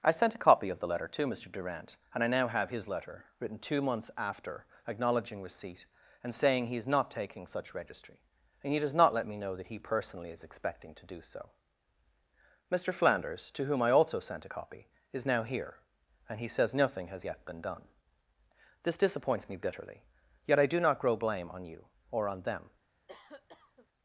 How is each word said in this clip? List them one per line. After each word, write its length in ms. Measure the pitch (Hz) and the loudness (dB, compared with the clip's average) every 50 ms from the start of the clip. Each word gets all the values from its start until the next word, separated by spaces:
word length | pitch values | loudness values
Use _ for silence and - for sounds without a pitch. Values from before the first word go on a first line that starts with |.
| - | 4
I 60 | 156 | 2
sent 240 | 165 - 240 226 226 | 4 4 2 2 2
a 60 | - | 4
copy 300 | - 160 - - 107 95 | 8 8 8 8 6 -4
of 100 | 90 - | -2 -2
the 80 | - | 0
letter 200 | 87 85 85 85 82 | 0 0 0 -2 -4
to 180 | - - 147 | -2 -2 0
Mister 200 | 131 104 - - | 0 -2 -4 -8
Durant, 500 | 90 - 101 87 90 87 78 - - - _ _ _ - | -10 -8 -6 -4 -4 -6 -6 -10 -14 -18 _ _ _ -2
and 80 | 120 117 | 0 2
I 40 | |
now 200 | 117 127 131 127 | 4 4 2 2
have 240 | 117 110 110 101 - | 2 2 0 0 0
his 180 | 127 113 92 | -2 -6 -4
letter, 380 | 101 95 85 - - 85 - - _ _ _ | -4 -4 -4 -4 -8 -16 -16 -18 _ _ _
written 180 | 123 104 107 104 | -6 -6 -6 -8
two 220 | - - 156 143 | -4 -2 0 0
months 280 | 139 139 120 110 113 - - | 2 0 0 -2 -4 -8 -6
after, 480 | - 110 101 101 - - - - - - _ - - _ | -4 -4 -4 -4 -6 -10 -10 -10 -10 -14 _ -20 -14 _
acknowledging 540 | - 110 107 123 120 120 120 107 - 110 98 | -8 -4 0 2 2 2 2 0 -4 -10 -10
receipt, 460 | 95 90 - - - 92 87 - - _ _ _ _ - - _ - | -10 -10 -12 -12 -12 -12 -12 -14 -20 _ _ _ _ -20 -20 _ -10
and 100 | 123 117 | -8 -2
saying 340 | - 147 139 131 127 120 | 4 4 4 4 4 0
he 100 | 113 123 | -2 -4
is 100 | 117 110 | -4 0
not 240 | 127 143 139 123 - | 2 2 2 2 0
taking 360 | - 120 104 98 - 104 90 | -4 -6 -6 -6 -8 -14 -14
such 280 | - - 98 - - - | -6 -8 -8 -8 -6 -10
registry; 460 | 90 82 - - - - - - _ _ _ _ _ _ _ _ _ - | -10 -10 -10 -16 -20 -20 -20 -20 _ _ _ _ _ _ _ _ _ -4
and 100 | 139 147 | -2 0
he 60 | 151 | 0
does 140 | 147 139 135 | 0 2 6
not 200 | 165 170 147 110 | 8 8 8 8
let 140 | 113 98 | 2 0
me 80 | 104 104 | -2 -6
know 220 | 104 101 98 92 | -6 -4 -4 -6
that 100 | 92 92 | -6 -8
he 100 | - 113 | -10 -10
personally 520 | 101 - - 113 110 98 - - 92 85 85 | -12 -4 0 0 0 0 -4 -10 -10 -10 -10
is 160 | 85 82 - | -12 -12 -14
expecting 500 | 78 - - - 95 85 - - 82 78 | -18 -16 -6 -6 -6 -6 -6 -16 -18 -18
to 100 | - 92 | -18 -14
do 160 | - 95 82 | -12 -12 -12
so. 280 | - - - - - - _ _ _ _ _ _ _ _ _ _ _ _ _ _ _ _ _ _ _ _ _ _ _ _ | -12 -14 -14 -14 -14 -14 _ _ _ _ _ _ _ _ _ _ _ _ _ _ _ _ _ _ _ _ _ _ _ _
Mister 220 | 180 175 - - 180 | -2 -2 -2 -4 0
Flanders, 580 | - - 139 110 92 78 73 85 - - - | 6 6 6 6 6 0 -4 -8 -8 -12 -10
to 140 | - - 139 | -6 -4 -2
whom 180 | 139 147 127 120 | 0 2 2 4
I 80 | 117 | 6
also 300 | 127 147 160 - - 95 | 8 8 6 6 2 -6
sent 240 | - - 90 78 - | -6 -6 -10 -10 -10
a 40 | |
copy, 420 | - - - - - - - - _ _ _ _ _ - | -10 -10 -10 -10 -10 -16 -18 -18 _ _ _ _ _ -8
is 100 | 131 117 | -4 0
now 200 | 135 127 117 110 | 0 0 0 0
here, 320 | 113 131 107 73 - - - _ _ _ _ _ _ _ _ _ - | -2 -4 -4 -4 -6 -12 -18 _ _ _ _ _ _ _ _ _ -10
and 120 | 113 107 | -8 -6
he 80 | 117 113 | -6 -4
says 260 | - - 123 107 123 | 2 2 2 2 4
nothing 340 | 139 139 123 - 98 90 85 | 2 2 2 2 -6 -8 -8
has 160 | 95 92 | -10 -8
yet 240 | 87 90 82 - - | -8 -8 -8 -8 -12
been 160 | - 85 82 | -14 -12 -8
done. 220 | 80 98 87 90 - - _ _ _ _ _ _ _ _ _ _ _ _ _ _ - - _ _ | -8 -8 -8 -10 -14 -20 _ _ _ _ _ _ _ _ _ _ _ _ _ _ -20 -20 _ _
This 160 | - 170 165 - | -4 -4 2 2
disappoints 500 | 202 185 - 139 - 139 120 98 - - | 2 2 2 -2 0 0 -2 -2 -2 -8
me 80 | 101 | -10
bitterly; 460 | 90 - 92 - - - - - - _ _ _ _ _ _ _ _ _ | -4 -4 -4 -4 -4 -12 -14 -16 -18 _ _ _ _ _ _ _ _ _
yet 140 | - 147 143 | 2 6 6
I 80 | 143 | 6
do 140 | 131 156 170 | 4 4 4
not 180 | 170 160 135 - | 4 4 2 4
grow 180 | - 127 113 | 2 2 2
blame 360 | 101 113 110 107 92 87 82 | 2 2 0 0 -2 -4 -8
on 140 | 85 92 90 | -10 -10 -10
you 200 | 85 80 82 - _ _ _ _ _ | -10 -12 -14 -16 _ _ _ _ _
or 180 | - 113 104 101 | -2 -2 0 0
on 140 | 98 95 | -2 -4
them. 280 | 90 120 104 87 - - _ _ _ _ _ _ _ - - - - - 294 269 _ _ - _ _ _ _ 254 233 _ _ _ | -4 -4 -6 -6 -8 -14 _ _ _ _ _ _ _ -20 -20 -20 -18 -20 -20 -20 _ _ -20 _ _ _ _ -20 -20 _ _ _